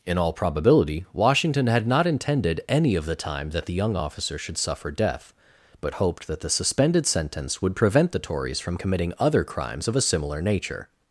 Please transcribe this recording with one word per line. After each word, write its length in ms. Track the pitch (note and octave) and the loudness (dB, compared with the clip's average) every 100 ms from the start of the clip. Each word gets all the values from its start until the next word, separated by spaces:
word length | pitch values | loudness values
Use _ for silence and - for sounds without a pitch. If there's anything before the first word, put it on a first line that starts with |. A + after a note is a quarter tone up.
In 120 | - F2+ | 0 0
all 160 | E2 | 0
probability 720 | - F2+ D2+ F#2 D3+ D#2 D#2+ - | 0 -2 2 6 6 4 -2 -6
Washington 540 | - A2+ C3+ E3 C#3+ B2 | 2 4 4 2 2 2
had 180 | A#2 | 2
not 220 | A2+ C3 F3 | 2 2 2
intended 540 | C#3 - D3 F2 E2 - | 0 0 0 0 -2 0
any 260 | C#3 D#3+ | 2 4
of 100 | F2+ | 2
the 100 | D#2 | 0
time 360 | D#2+ - C#2+ D2+ | -4 -4 -6 -4
that 140 | E2+ | -4
the 80 | - | -2
young 240 | F2 G#2+ F#2 | -2 0 -2
officer 400 | D2+ - - D2 | -4 -6 -8 -6
should 200 | - D#2+ | -8 -6
suffer 340 | - C#2 D2+ | -6 -6 -6
death, 420 | D2 G#2 B1 - _ _ _ _ _ | -2 -2 -2 -14 _ _ _ _ _
but 140 | D2+ | -8
hoped 320 | - F#2 E2 - | 0 0 0 -8
that 140 | D#2 | -8
the 80 | D#2 | -4
suspended 560 | - E2+ - C#3+ E3+ | -2 -2 2 4 4
sentence 560 | C#3 - D#2 - C2+ - | 2 0 -2 -6 -8 -2
would 140 | F#2+ | -2
prevent 360 | F#2+ G#2+ A#2+ F3 | 2 4 4 2
the 80 | F#2+ | -2
Tories 400 | - D2+ C2 C2+ | -4 -4 -4 -6
from 180 | - | -4
committing 380 | F2 G2 F#2 E2+ - | -4 -2 0 -2 0
other 240 | C#3+ C#3+ | 2 2
crimes 460 | - - B1 B1 G2 | 0 -6 -6 -4 -2
of 80 | B2+ | 0
a 40 | |
similar 420 | - E2 D2 D2 | 0 0 -2 -2
nature. 460 | F#2+ G2 - - - _ _ | 0 0 -2 -10 -12 _ _